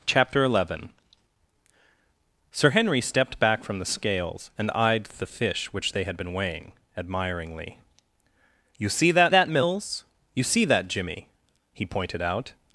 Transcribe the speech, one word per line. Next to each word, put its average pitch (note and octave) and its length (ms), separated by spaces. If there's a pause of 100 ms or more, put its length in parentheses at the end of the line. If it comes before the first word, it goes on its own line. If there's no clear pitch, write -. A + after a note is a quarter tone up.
CHAPTER C3+ 360
eleven F#2 460 (1600)
Sir D3 200
Henry F#3+ 280
stepped - 400
back A2 240
from G2 160
the F#2 60
scales F2+ 720
and G#2+ 140
eyed A2+ 340
the - 220
fish - 440
which - 220
they G2 100
had F2+ 140
been F2 160
weighing, F2+ 400 (240)
admiringly. F2 840 (960)
"You G#2 120
see E3 220
that E3+ 200
that, F3+ 180
Mills? E3+ 580 (300)
You B2+ 80
see - 220
that, G2+ 240
Jimmy?" F2+ 400 (460)
he G#2+ 120
pointed F2+ 360
out. F2+ 320 (200)